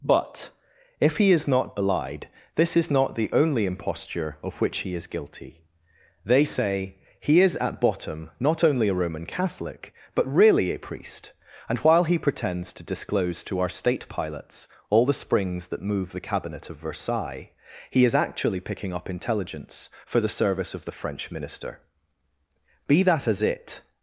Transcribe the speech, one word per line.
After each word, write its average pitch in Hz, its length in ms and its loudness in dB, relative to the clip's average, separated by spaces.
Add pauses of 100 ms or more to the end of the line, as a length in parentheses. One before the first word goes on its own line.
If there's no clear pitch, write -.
But, - 460 0 (500)
if 151 180 2
he 196 140 6
is 160 160 4
not 127 280 0
belied, 78 520 -2 (280)
this 170 200 2
is 170 160 2
not 135 240 2
the 113 160 0
only 135 340 2
imposture 90 760 -4
of 92 160 -8
which 107 200 0
he 90 160 -4
is 85 120 -4
guilty 71 540 -10 (640)
They 127 180 4
say, 98 520 0 (240)
he 156 200 4
is 185 180 4
at - 240 -2
bottom 80 580 0
not 151 240 2
only 135 240 4
a 95 80 2
Roman 85 320 -2
catholic, - 680 -6 (220)
but 131 100 4
really 139 460 4
a 73 80 -4
priest; - 540 -8 (360)
and 120 100 0
while 165 260 6
he 165 120 2
pretends 92 560 -2
to - 100 -10
disclose 90 600 0
to 92 160 -4
our 90 100 0
state - 400 0
pilots - 580 -4 (220)
all 113 160 6
the 139 80 2
springs 92 540 0
that - 160 -6
move 98 300 -2
the 92 140 -8
cabinet 82 440 -6
of 73 100 -14
Versailles, 78 720 -6 (400)
he 127 140 6
is 123 100 2
actually 131 440 0
picking 95 320 -6
up 87 160 -6
intelligence 92 840 -4 (140)
for - 160 0
the 107 100 0
service 92 420 0
of 87 120 -8
the 85 100 -8
French - 340 -8
minister. 73 520 -8 (1080)
Be 175 160 6
that 165 240 2
as 104 160 2
it - 380 -2 (220)